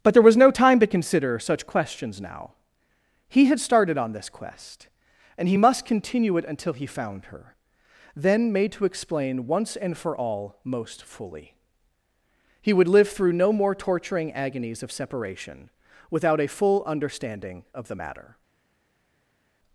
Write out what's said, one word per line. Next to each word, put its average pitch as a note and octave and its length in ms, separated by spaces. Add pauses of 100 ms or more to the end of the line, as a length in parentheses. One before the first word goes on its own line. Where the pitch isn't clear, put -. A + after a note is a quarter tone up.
But G#3+ 100
there A#3 100
was A3 140
no C4 140
time B3+ 280
to G#3+ 80
consider D3 520
such - 280
questions A2+ 540
now. F2 300 (760)
He C4+ 180
had C4 140
started G3+ 380
on A2+ 160
this G#2 160
quest, - 580 (500)
and F3 100
he F#3+ 100
must A3+ 300
continue A3 520
it E3 80
until D3+ 280
he C3 140
found G2+ 400
her. - 280 (600)
Then G#3 380
made F#3+ 200
to G3+ 120
explain C3 600
once G3+ 300
and F#3 200
for D#3+ 200
all G#2 460
most B2 400
fully. D#2 520 (1040)
He G#3+ 120
would F3+ 160
live G3+ 200
through F3+ 240
no F3+ 200
more G3 220
torturing F3 580
agonies B2 500
of B2 80
separation G2 800 (400)
without D#3 300
a C#3+ 60
full G3 380
understanding A2 880
of B2 160
the G#2+ 80
matter. E2+ 420 (1400)